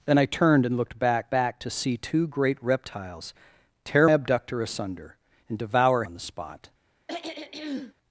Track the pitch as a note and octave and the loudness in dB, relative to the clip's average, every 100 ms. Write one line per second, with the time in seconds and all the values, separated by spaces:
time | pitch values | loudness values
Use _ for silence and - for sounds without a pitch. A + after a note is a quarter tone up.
0 | - C#3+ C#3 - E3 D3 B2 B2 A#2+ - | 4 2 2 2 4 6 4 0 -4 -2
1 | A#2+ A#2 - C3 B2 - B2 - C3+ A#2 | 0 0 0 -2 -2 -4 -10 -6 -4 -4
2 | - D#3+ E3 C#3 C3+ C#3 A#2+ C3 - G#2 | -2 -2 -2 0 0 0 -2 -2 -2 -12
3 | F#2 E2+ - _ _ _ _ _ - D3 | -12 -14 -16 _ _ _ _ _ 2 6
4 | D#3 D3+ B2+ B2 - B2 A2 - G2 E2+ | 6 4 2 -2 0 -6 -6 -6 -8 -8
5 | D2+ _ _ _ _ A2 A2+ B2 B2+ B2 | -14 _ _ _ _ -8 0 4 4 4
6 | G#2 F2 - - D#2 D2+ - _ _ _ | -2 -10 -14 -12 -12 -14 -20 _ _ _
7 | - E4+ E4 - D#4 D4 D4+ C4+ A#3+ _ | -14 -12 -10 -14 -16 -12 -8 -8 -10 _
8 | _ | _